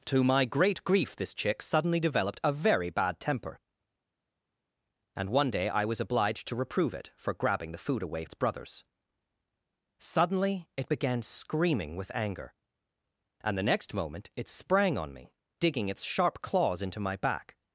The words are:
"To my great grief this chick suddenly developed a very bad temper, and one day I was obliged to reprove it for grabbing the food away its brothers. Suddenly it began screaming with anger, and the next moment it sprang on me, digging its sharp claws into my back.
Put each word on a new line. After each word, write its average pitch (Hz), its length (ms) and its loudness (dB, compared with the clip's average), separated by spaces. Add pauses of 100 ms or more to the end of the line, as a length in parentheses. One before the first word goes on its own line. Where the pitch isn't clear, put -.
"To 135 180 4
my 131 220 4
great 160 380 2
grief 180 320 2
this - 180 -4
chick - 280 -2
suddenly 170 380 2
developed 120 440 0
a 151 80 4
very 143 380 2
bad 90 300 0
temper, - 400 -4 (1600)
and 98 140 -2
one 135 200 4
day 98 180 0
I 104 160 0
was 110 160 -2
obliged 110 480 0
to 120 80 -6
reprove 131 380 0
it - 220 -10
for - 180 -4
grabbing 98 380 -2
the 85 60 -8
food 120 240 -2
away 80 220 -4
its - 100 -12
brothers. - 500 -4 (1160)
Suddenly 185 760 0
it 135 140 -6
began 127 340 0
screaming 127 720 0
with 95 180 -6
anger, 98 400 -4 (880)
and 104 160 0
the 98 120 2
next - 240 0
moment 87 420 -4
it 117 120 -6
sprang 190 500 0
on 85 160 -4
me, 64 200 -18 (260)
digging 131 300 0
its 98 140 -6
sharp - 380 0
claws 110 400 2
into 98 180 -4
my 95 180 -2
back. - 400 -4 (160)